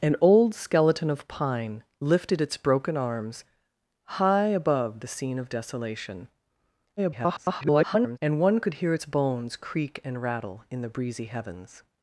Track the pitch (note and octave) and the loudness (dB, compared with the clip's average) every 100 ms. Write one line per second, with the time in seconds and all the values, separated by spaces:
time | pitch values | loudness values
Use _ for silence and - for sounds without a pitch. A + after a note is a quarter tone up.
0 | D3+ D3+ F3 G#3+ A#3 G#3+ - E3 D#3 D#3+ | 2 4 8 8 6 0 0 4 4 4
1 | D#3 C#3+ - - C#3+ A#2+ A2+ A2 _ _ | -2 -4 -6 -4 -2 -2 -4 -8 _ _
2 | C#3+ F3 - E3+ D3 - C#3+ C3+ C3+ D3+ | 2 2 2 -2 0 -2 2 2 2 -2
3 | B2 A#2 A2 A#2 - _ _ _ _ _ | -2 -4 -6 -10 -18 _ _ _ _ _
4 | - - F#3+ G3 G#3 G3 D#3 C#3 A#2 G#2+ | -12 0 2 4 2 2 2 2 0 -6
5 | B2 - C3+ B2+ B2+ A#2 A2+ B2+ A2+ A2 | -12 -6 -4 -4 -4 -6 -6 -6 -6 -6
6 | - F#2+ C3 _ _ _ _ _ _ - | -10 -12 -14 _ _ _ _ _ _ -4
7 | F#3+ - F3 - - - D#3 D3 E3 G#3+ | -4 0 -2 -2 -4 -2 4 4 4 2
8 | A#3+ A#3+ D3+ D3+ F#3 A3+ G#3 D3+ F3+ E3 | 0 0 0 2 4 2 0 -2 -2 -2
9 | D3 D3 C#3 B2 A#2 - - D#3 C#3+ - | -2 0 0 -2 -6 -10 -6 -4 -4 -6
10 | C3+ B2 B2 A#2 G#2+ G2 _ B2+ A#2 A#2+ | -10 -6 -4 -4 -8 -12 _ -8 -6 -4
11 | B2 A#2 A2 A#2 G#2+ F2 F#2 - _ _ | -4 -6 -8 -8 -8 -12 -16 -20 _ _